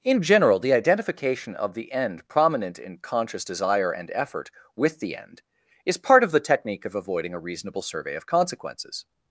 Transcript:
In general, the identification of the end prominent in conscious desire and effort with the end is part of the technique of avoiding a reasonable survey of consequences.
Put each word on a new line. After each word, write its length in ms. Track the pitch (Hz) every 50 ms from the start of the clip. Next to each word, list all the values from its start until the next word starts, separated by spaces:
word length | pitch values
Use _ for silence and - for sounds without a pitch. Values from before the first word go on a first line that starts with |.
| _
In 200 | 247 262 240 165
general, 360 | 165 202 214 175 120 98 95
the 140 | 117 131 135
identification 800 | 120 107 160 185 202 214 - 160 - 139 131 131 120 - 113 95
of 200 | - 104 101 92
the 160 | 113 117 -
end 360 | 131 131 131 107 87 80 -
prominent 520 | _ - 156 156 165 156 123 101 90 87 -
in 180 | 62 92 90
conscious 480 | 85 - - - 117 113 113 - 95 -
desire 480 | - 92 85 95 92 101 101 95 87
and 220 | 78 87 87 82 -
effort 380 | 113 139 - - 80 71 - _ - _ _ _
with 240 | 107 135 160 160 _
the 180 | 113 90 67
end 240 | - - _ 82 - _ _ _ _ _ _ _ _ _
is 100 | - 175
part 260 | - - - 269 262 233
of 80 | 180
the 100 | 156 147
technique 440 | - - 147 - _ 117 101 90 -
of 80 | 104 95
avoiding 400 | 101 87 95 92 85 80 87 90
a 60 | 87
reasonable 420 | 80 87 87 85 - 101 - 98
survey 340 | - - - 78 73 71 71
of 120 | 80 -
consequences. 760 | - 170 170 180 180 - _ - 71 62 - - - - - - _ _ _ _ _